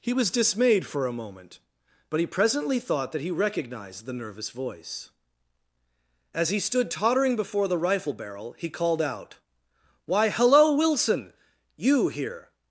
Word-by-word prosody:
He 245 - -2
was 250 -7 +1
dismayed 230 -3 +3
for 140 -2 -3
a 125 - -3
moment, 100 -6 -12 0.5
but 155 - -1
he 170 - +2
presently 245 - +1
thought 135 - -3
that 155 - -4
he 175 +5 -4
recognized 120 - -4
the 130 - -8
nervous 110 -3 -8
voice. 120 -10 -9 1.2
As 170 -1 0
he 205 +2 0
stood 250 +4 0
tottering 250 +4 +2
before 205 -2 -1
the 180 -2 0
rifle 175 -3 -1
barrel, 105 +1 -11
he 170 - -6
called 165 0 -1
out: 145 -5 -5 0.7
"Why, 210 +5 +2
hello, 285 +7 +6
Wilson, 310 -1 +1 0.4
you, 275 +1 +3
here?" 485 -1 -7
180 Hz, 150 wpm, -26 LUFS, -, 1.2 s, hello